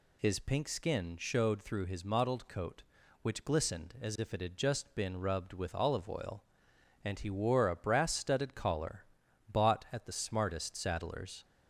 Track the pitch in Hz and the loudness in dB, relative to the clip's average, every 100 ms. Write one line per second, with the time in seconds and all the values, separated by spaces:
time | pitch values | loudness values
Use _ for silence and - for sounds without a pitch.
0 | _ _ 107 95 - 135 147 - 170 131 | _ _ 0 0 0 -2 -2 -4 0 0
1 | 85 85 - 123 110 104 - 107 90 92 | 0 -6 -2 2 2 2 -2 -4 -2 -4
2 | 95 113 127 127 - 101 85 - - _ | 0 2 2 -2 -6 -6 -6 -8 -20 _
3 | - _ 117 110 - 151 - 87 82 - | -20 _ -4 -2 2 2 2 -4 -10 -8
4 | 107 107 110 87 90 90 135 143 - - | -6 -4 -4 -4 -6 0 0 0 -4 -4
5 | 95 92 95 95 92 92 90 - 127 120 | -2 0 0 0 -2 -6 -4 2 2 2
6 | - - - 107 _ _ _ _ _ _ | -2 -6 -6 -10 _ _ _ _ _ _
7 | 101 98 107 98 110 131 101 85 107 120 | -6 -4 -4 0 2 4 4 2 2 4
8 | 156 - - 135 135 - 104 80 78 - | 4 0 0 0 0 -2 0 0 -4 -10
9 | - _ _ _ - 107 107 92 - 123 | -20 _ _ _ -2 4 6 4 -2 -10
10 | - - - 110 104 80 - - 95 85 | -8 -8 -2 0 0 0 -6 -4 -2 -2
11 | 82 - 92 - - _ | -4 -8 -10 -14 -18 _